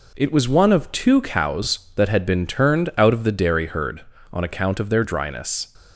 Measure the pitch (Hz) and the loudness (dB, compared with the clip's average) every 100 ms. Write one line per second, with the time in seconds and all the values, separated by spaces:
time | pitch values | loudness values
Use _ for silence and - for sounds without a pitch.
0 | - - 139 147 123 147 208 185 - - | -20 -4 0 0 2 4 4 4 0 -2
1 | 247 269 262 - 73 80 - - - - | 2 2 2 -2 -2 -2 -4 -6 -6 -2
2 | 101 104 90 90 90 - 139 151 170 - | 2 2 0 -2 -2 0 2 2 -2 2
3 | 110 117 110 98 85 82 80 82 73 - | 2 4 -2 0 0 0 -2 -4 -6 -8
4 | - - - - 87 - 95 95 101 110 | -18 -20 -12 -6 -6 -2 -2 -2 0 0
5 | 113 80 73 62 - - - - - | 0 -4 -6 -8 -8 -8 -10 -16 -20